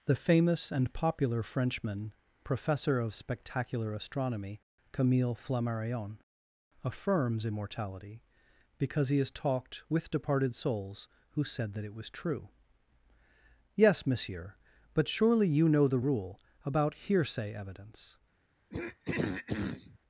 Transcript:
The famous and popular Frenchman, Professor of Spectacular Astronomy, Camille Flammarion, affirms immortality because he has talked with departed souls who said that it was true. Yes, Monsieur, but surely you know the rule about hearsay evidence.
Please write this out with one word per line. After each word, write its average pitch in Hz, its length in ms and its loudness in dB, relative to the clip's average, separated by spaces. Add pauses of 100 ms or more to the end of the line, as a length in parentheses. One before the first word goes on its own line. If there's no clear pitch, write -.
The 139 80 4
famous 170 560 4
and 127 220 2
popular 123 500 0
Frenchman, 107 680 -2 (300)
Professor 139 560 0
of 117 140 -2
Spectacular 113 800 -4
Astronomy, 107 640 -4 (320)
Camille 127 460 4
Flammarion, 117 800 -4 (680)
affirms 123 640 0
immortality 104 800 -6 (560)
because 139 300 0
he 143 100 2
has 135 100 0
talked - 600 -4
with 160 200 -2
departed 135 460 0
souls 101 520 -4 (240)
who 151 120 -2
said 110 300 -4
that 107 120 -6
it 104 80 -12
was 110 160 -10
true. 117 400 -6 (1300)
Yes, 202 320 6
Monsieur, 98 480 -2 (400)
but 156 120 2
surely 220 400 4
you 160 220 6
know 147 180 6
the 131 120 2
rule 113 420 -2 (240)
about 147 300 0
hearsay 127 600 0
evidence. 101 680 -12 (1900)